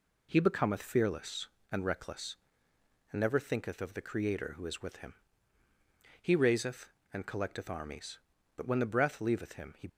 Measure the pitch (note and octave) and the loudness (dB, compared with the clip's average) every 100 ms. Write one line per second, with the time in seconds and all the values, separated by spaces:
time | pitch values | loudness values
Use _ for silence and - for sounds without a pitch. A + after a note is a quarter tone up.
0 | _ _ _ E3 E3+ - A2+ G2 - B2 | _ _ _ 4 4 4 2 2 2 2
1 | G#2+ D#2+ - - - _ _ G2 F#2 F2 | 2 0 -8 -10 -12 _ _ -2 0 -2
2 | - D#2+ - - _ _ _ _ _ _ | -4 -10 -10 -12 _ _ _ _ _ _
3 | _ G#2 A2 C3+ - A#2 - F2+ F#2 G2+ | _ 0 2 2 0 -4 -4 -8 -8 -8
4 | - A2 G#2 G2 - F2 E2+ - F#2 - | -4 0 0 0 -4 -6 -8 -6 -10 -10
5 | C#2 - _ _ _ _ _ _ _ _ | -16 -16 _ _ _ _ _ _ _ _
6 | _ - - F3 B2+ A#2 B2+ A#2+ - _ | _ -8 2 6 8 6 0 -6 -18 _
7 | _ G2 - G#2 G2 - F#2 E2+ D2+ D2 | _ -8 -4 -2 -2 -4 -6 -6 -6 -10
8 | - - _ _ _ - A#2+ B2 A#2 A#2 | -12 -16 _ _ _ -10 0 0 2 4
9 | D3 - A2+ A#2 - - C#2+ - F2+ | 2 2 0 0 -2 -12 -14 -12 -16